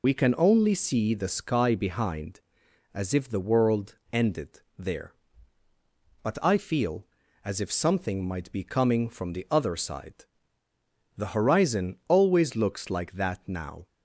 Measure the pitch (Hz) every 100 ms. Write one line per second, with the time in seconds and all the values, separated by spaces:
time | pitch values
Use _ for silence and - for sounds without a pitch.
0 | 131 139 127 123 180 226 214 196 - 127
1 | 107 107 92 - - 120 123 107 98 85
2 | 104 78 80 - _ _ _ _ _ 98
3 | 101 143 127 107 95 117 110 107 104 _
4 | _ 117 113 82 69 - _ - 92 80
5 | - _ _ - - _ _ _ _ _
6 | _ _ 110 - 170 202 - 156 90 87
7 | - _ _ _ 101 95 101 - 156 185
8 | 110 98 92 92 - 101 - 131 127 117
9 | 117 - 90 87 - 151 117 85 - 69
10 | - - _ _ _ _ _ _ _ _
11 | _ - 104 113 113 175 175 110 90 -
12 | - 185 196 180 156 113 104 - - 90
13 | 87 92 95 90 - 90 73 80 82 _